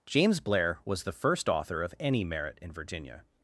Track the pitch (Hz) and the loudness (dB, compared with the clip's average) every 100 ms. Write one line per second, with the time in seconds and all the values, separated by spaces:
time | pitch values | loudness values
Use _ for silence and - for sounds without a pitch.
0 | - 139 196 185 - 101 85 82 - 95 | 2 4 4 2 2 4 4 0 -4 -4
1 | - - 135 180 - 80 76 82 87 - | -4 -2 0 0 0 0 0 -4 -4 -4
2 | 143 127 87 80 73 - 85 82 78 85 | 0 0 0 -4 -6 -8 -14 -12 -10 -10
3 | 69 60 _ _ | -10 -16 _ _